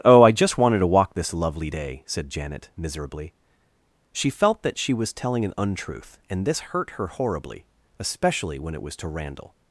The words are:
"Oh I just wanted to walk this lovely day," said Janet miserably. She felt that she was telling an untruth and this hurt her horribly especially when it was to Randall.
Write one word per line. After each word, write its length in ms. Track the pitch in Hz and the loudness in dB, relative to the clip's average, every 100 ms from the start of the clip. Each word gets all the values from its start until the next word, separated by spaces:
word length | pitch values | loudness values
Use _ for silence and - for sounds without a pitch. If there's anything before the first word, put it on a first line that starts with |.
"Oh 200 | 123 123 | 10 10
I 80 | 113 | 10
just 260 | 110 190 - | 8 0 2
wanted 220 | 123 107 | 2 4
to 80 | 90 | 4
walk 260 | 95 95 | 4 2
this 200 | - 82 | -2 -6
lovely 360 | 82 82 78 78 | -2 -4 -4 -8
day," 360 | 80 71 65 | -8 -10 -12
said 240 | - - 69 | -10 -10 -8
Janet 400 | - 73 71 - - | -8 -10 -12 -16 -10
miserably. 560 | 82 76 71 76 78 _ _ _ _ _ _ _ _ | -8 -8 -10 -10 -14 _ _ _ _ _ _ _ _
She 180 | - 143 | -4 -4
felt 320 | - 208 220 | 0 0 0
that 160 | 139 - | -4 -4
she 140 | - | -4
was 200 | 117 110 | -2 -2
telling 320 | - 123 123 | -4 -4 -2
an 80 | 101 - | -2 -2
untruth 640 | 101 95 - 64 - - _ | -2 -4 -8 -12 -16 -20 _
and 160 | 92 | -4
this 140 | 101 160 | -2 -4
hurt 320 | - 180 175 | -6 -8 -6
her 160 | - 95 | -8 -10
horribly 600 | - 127 80 64 50 _ _ _ _ | -4 -4 -4 -8 -16 _ _ _ _
especially 600 | 92 - 180 - 90 69 | -10 -2 -2 -2 -8 -8
when 160 | 80 | -8
it 80 | 78 | -10
was 140 | 73 - | -10 -10
to 120 | 85 | -10
Randall. 460 | 80 73 69 - _ _ | -8 -10 -12 -18 _ _